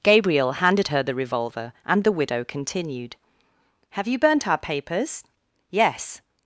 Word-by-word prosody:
Gabriel 180 - +5
handed 185 +4 +3
her 140 -2 0
the 135 - -3
revolver 120 -2 -5
and 195 +3 +2
the 215 - +5
widow 135 -9 -2
continued: 140 -2 -7 0.8
"Have 200 +3 -5
you 255 +2 0
burnt 305 -3 +4
our 155 -3 +3
papers?" 165 - -4 0.5
"Yes." - - 0
155 Hz, 140 wpm, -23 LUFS, 130-200 Hz, 0.8 s, Gabriel